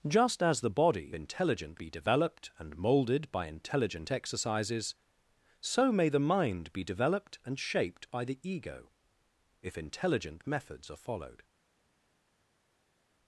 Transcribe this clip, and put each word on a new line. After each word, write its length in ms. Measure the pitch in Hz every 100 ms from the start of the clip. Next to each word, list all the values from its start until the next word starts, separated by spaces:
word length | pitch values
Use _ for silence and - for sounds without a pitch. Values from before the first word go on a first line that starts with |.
| 151
Just 340 | 190 247 -
as 200 | 170 147
the 100 | 117
body 420 | 98 170 101 71
intelligent 640 | 82 76 - 180 113 76
be 140 | 80 82
developed 640 | 82 80 131 165 - - -
and 180 | 78 71
moulded 540 | 101 139 120 139 156
by 160 | 95 82
intelligent 640 | 78 - 143 107 85 80
exercises, 880 | 127 - 117 117 107 107 113 107 - _ _ _ _ _ _
so 320 | - - 262
may 160 | 202 160
the 100 | 143
mind 540 | 147 190 139 90 78
be 100 | 95
developed 560 | 92 95 135 202 - -
and 120 | 120 135
shaped 540 | - 190 90 - -
by 140 | 123
the 140 | 123 135
Ego 460 | 185 180 95 65 - _ _ _ _ _ _ _
if 160 | 92 85
intelligent 680 | 78 - 185 127 82 78
methods 460 | - 147 - 73 -
are 60 | 73
followed. 480 | - 104 65 58 _ _ _ _ _ _ _ _ _ _ _ _ _ _ _ _ _ _